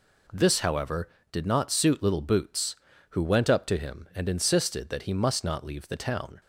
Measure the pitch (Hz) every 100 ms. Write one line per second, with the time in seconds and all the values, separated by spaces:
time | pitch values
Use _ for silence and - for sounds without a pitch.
0 | _ _ _ 92 180 - 90 76 73 82
1 | 87 _ _ 87 85 127 - - 160 139
2 | 101 85 73 104 - - - - _ _
3 | _ 98 82 107 117 120 - 90 71 62
4 | 80 95 90 90 - 175 - - - 71
5 | - 95 120 - 92 78 76 71 - -
6 | - 117 76 -